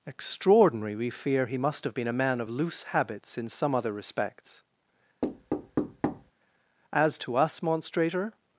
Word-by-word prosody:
Extraordinary 175 - +4
we 120 +3 -2
fear 135 +1 0
he 130 +2 -4
must 145 +2 -1
have - - -3
been 125 -3 -3
a 115 - -1
man 130 -1 +1
of 115 - -6
loose 155 +9 -3
habits 110 +2 -1
in 115 -1 -5
some 145 +2 0
other 120 -3 0
respects. 105 -1 -6 2.3
As 150 0 +3
to 120 - -5
us 155 +4 +3
Monstrator. 165 +4 0
130 Hz, 140 wpm, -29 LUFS, 115-160 Hz, 2.3 s, Extraordinary